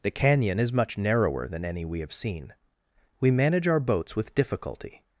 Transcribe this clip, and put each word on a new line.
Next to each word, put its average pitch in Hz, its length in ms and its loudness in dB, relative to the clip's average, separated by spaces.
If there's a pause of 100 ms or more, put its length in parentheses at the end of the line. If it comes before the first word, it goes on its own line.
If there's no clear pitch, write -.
The 104 80 0
canyon 131 480 2
is 120 140 0
much 123 240 0
narrower 101 500 2
than 82 160 -6
any 85 220 -6
we 82 140 -6
have 78 140 -8
seen. 85 400 -8 (680)
We 131 100 4
manage 156 380 2
our 165 120 4
boats 120 360 -2
with - 180 -4
difficulty. - 720 -4 (160)